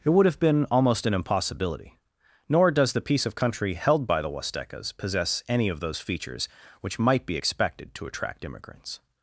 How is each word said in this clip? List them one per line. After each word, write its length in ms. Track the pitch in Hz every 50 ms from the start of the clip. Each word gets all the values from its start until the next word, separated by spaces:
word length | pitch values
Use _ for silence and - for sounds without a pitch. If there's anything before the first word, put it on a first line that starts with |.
| _
It 60 | 151
would 160 | 165 190 190
have 140 | 185 151 -
been 260 | 165 160 151 147 143 -
almost 340 | - 127 131 123 117 - -
an 80 | 113 104
impossibility; 840 | 92 87 - 101 95 - - - - 92 87 78 - - - _ _ _ _ _ _ _ _ _ _ _ -
nor 220 | 147 165 185 180
does 220 | 147 147 139 123 -
the 120 | 117 -
piece 220 | - 147 135 -
of 80 | 113 -
country 400 | - 127 120 110 - 104 98 87
held 320 | 82 - 139 160 156 131
by 160 | 95 85 78 76
the 80 | 76
Huastecas 680 | 71 69 - - - 73 64 _ - - - - -
possess 460 | - - 98 95 92 87 - - - _
any 220 | - 120 123 113 98
of 100 | 85 73
those 200 | 85 80 76 -
features 500 | - - 92 85 - - 62 62 - - - - - - - _
which 180 | - 101 -
might 300 | - 113 123 135 127 -
be 100 | - 85
expected 580 | 73 - - - - 107 87 - - - - _
to 120 | - -
attract 380 | 67 - - - - - _ -
immigrants. 560 | 78 58 52 - - - - _ - - - _ _ _ _